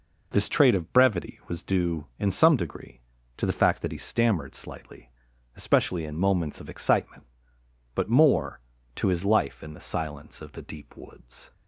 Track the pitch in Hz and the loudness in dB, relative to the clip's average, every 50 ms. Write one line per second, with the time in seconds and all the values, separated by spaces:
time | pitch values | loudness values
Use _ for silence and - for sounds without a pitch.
0 | _ _ _ _ _ _ - 107 - - - - 147 131 107 92 82 _ _ 123 | _ _ _ _ _ _ 2 2 2 2 4 4 6 6 6 2 -2 _ _ 4
1 | 131 127 98 90 - - - _ - - 87 82 - - 98 92 87 87 85 78 | 4 4 2 -2 -6 -6 -14 _ -6 -6 -6 -6 -2 0 2 2 2 2 0 -2
2 | 73 _ _ _ 107 98 - - - 165 156 101 87 76 - - - - - _ | -6 _ _ _ -2 0 4 4 4 4 4 2 0 -4 -6 -14 -16 -16 -20 _
3 | _ _ _ _ _ _ _ - - 95 90 - - 90 85 - - 80 - - | _ _ _ _ _ _ _ -2 -2 -2 2 2 2 2 2 0 -4 -6 -6 -6
4 | - - - - 117 117 104 80 67 69 - - - 76 67 - - - 69 69 | -8 -4 -2 0 2 2 0 -2 -4 -8 -10 -10 -10 -10 -12 -12 -14 -16 -18 -18
5 | - _ _ _ _ _ _ _ _ _ _ - - - 147 131 - - 92 85 | -18 _ _ _ _ _ _ _ _ _ _ -12 0 2 2 2 2 0 -4 -4
6 | 80 76 76 80 92 98 98 90 82 76 - - 76 71 - - - - 123 101 | -4 -4 -2 0 2 2 2 2 0 -4 -6 -8 -10 -10 -10 -6 0 2 2 0
7 | - _ - - _ _ _ _ _ _ _ _ _ _ _ _ _ _ _ - | 0 _ -20 -20 _ _ _ _ _ _ _ _ _ _ _ _ _ _ _ -4
8 | 90 95 117 135 160 143 104 80 69 69 - - _ _ _ _ _ _ _ - | -2 2 4 4 6 4 4 0 -2 -6 -12 -14 _ _ _ _ _ _ _ -2
9 | - 98 90 85 95 98 110 101 76 69 - - - 78 76 76 - - - 87 | 0 0 0 0 0 2 2 2 0 -2 -10 -12 -12 -12 -10 -10 -8 -4 -4 -4
10 | 80 76 73 71 69 - - - 78 73 - 82 73 - 78 76 73 _ - - | -4 -4 -8 -12 -14 -14 -12 -12 -12 -12 -12 -12 -10 -10 -12 -12 -12 _ -16 -16
11 | 64 - - - - _ - - - - _ _ _ | -16 -16 -16 -20 -18 _ -16 -16 -16 -18 _ _ _